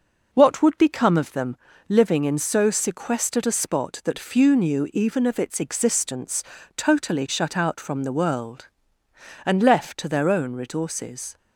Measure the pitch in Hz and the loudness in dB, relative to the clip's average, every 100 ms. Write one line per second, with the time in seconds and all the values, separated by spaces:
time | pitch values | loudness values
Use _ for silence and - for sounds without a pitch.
0 | _ _ _ - 277 - 311 - 311 - | _ _ _ 6 6 6 2 4 0 4
1 | 220 170 143 139 123 131 _ - _ 208 | 2 2 0 -4 -6 -8 _ -20 _ 2
2 | 220 156 143 147 - 214 214 - - - | 4 2 0 -2 -2 0 2 0 -6 -8
3 | - 233 - 240 233 - - 147 123 - | -6 -4 -2 -2 -2 -4 -2 -2 -4 -6
4 | - - - 247 277 277 165 139 143 - | -6 -6 -2 4 4 4 2 0 -2 0
5 | 220 269 240 233 180 - - - 233 - | 0 0 0 0 -4 -4 -6 0 0 0
6 | - 127 - - - - - - - 247 | -4 -8 -8 -8 -10 -20 -16 -4 0 0
7 | - 156 135 - 160 180 165 - - 139 | 0 -4 -4 -4 -2 -2 -2 -4 -8 -6
8 | 135 135 175 127 117 123 - _ _ _ | -4 -2 -2 -2 -6 -16 -20 _ _ _
9 | _ _ - - - 190 240 214 - - | _ _ -20 -8 -2 2 4 4 0 -12
10 | 156 147 156 196 131 123 123 160 160 - | -4 0 2 0 -2 -6 -8 -6 -6 -8
11 | 117 127 - - _ | -10 -12 -14 -16 _